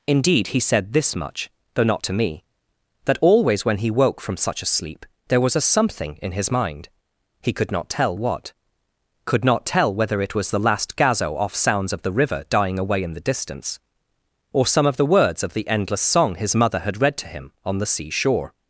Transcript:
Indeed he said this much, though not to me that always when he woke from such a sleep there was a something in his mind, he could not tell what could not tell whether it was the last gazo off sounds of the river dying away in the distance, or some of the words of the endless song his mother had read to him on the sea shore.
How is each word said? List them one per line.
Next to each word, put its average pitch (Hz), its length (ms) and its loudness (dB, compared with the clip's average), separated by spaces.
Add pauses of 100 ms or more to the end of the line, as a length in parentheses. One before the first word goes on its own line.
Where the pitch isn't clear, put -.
Indeed 143 400 4
he - 120 0
said 107 340 0
this 151 220 0
much, 78 340 -6 (260)
though 120 80 2
not 110 200 2
to - 80 -6
me 95 320 -2 (640)
that 135 160 0
always 170 420 6
when 107 140 0
he 110 140 -2
woke 123 280 2
from 98 160 -6
such - 280 -6
a - 20 -10
sleep - 400 -4 (220)
there 127 120 4
was 127 160 2
a 147 60 2
something 127 600 -2
in 92 100 -4
his 95 200 -2
mind, 87 380 -4 (520)
he 120 120 -2
could - 180 -2
not 92 180 -4
tell 101 280 -2
what 107 360 -6 (720)
could 107 180 2
not 123 220 2
tell 143 280 2
whether 107 280 0
it 98 120 -4
was 104 160 -2
the 104 100 0
last 107 360 0
gazo 98 420 0
off 98 160 -2
sounds 101 380 0
of 95 100 -6
the 95 100 -2
river 104 360 -2
dying 95 300 0
away 98 240 -2
in 85 100 -6
the 80 80 -8
distance, - 600 -6 (720)
or 131 140 4
some 147 200 2
of 143 100 2
the 143 100 2
words 143 380 2
of 90 80 -6
the - 160 -4
endless 104 340 -2
song 135 340 0
his 104 200 -2
mother 113 240 2
had 101 220 -4
read 143 160 2
to - 100 -12
him 71 240 -14 (120)
on 98 160 -2
the 104 60 -2
sea 78 240 -6
shore. 95 420 0 (180)